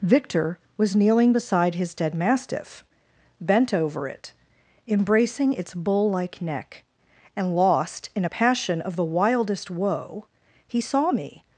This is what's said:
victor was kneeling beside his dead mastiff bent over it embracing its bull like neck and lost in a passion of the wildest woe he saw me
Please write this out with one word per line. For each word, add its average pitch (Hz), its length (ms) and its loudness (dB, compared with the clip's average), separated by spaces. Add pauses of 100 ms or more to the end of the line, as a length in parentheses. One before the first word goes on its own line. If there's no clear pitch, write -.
victor 175 560 2 (200)
was 202 180 0
kneeling 226 360 4
beside 180 440 0
his 175 180 -4
dead 160 220 -2
mastiff - 680 -4 (560)
bent 202 320 2
over 156 360 -2
it - 260 -14 (540)
embracing 220 680 2
its - 220 -6
bull 196 340 0
like 180 320 -4
neck 151 420 -6 (520)
and 185 200 -2
lost 170 600 2
in 190 100 0
a 175 40 0
passion 226 540 0
of 175 140 -6
the 175 100 0
wildest 196 680 0
woe 180 540 -4 (420)
he 240 120 -2
saw 277 340 0
me 165 340 -4 (140)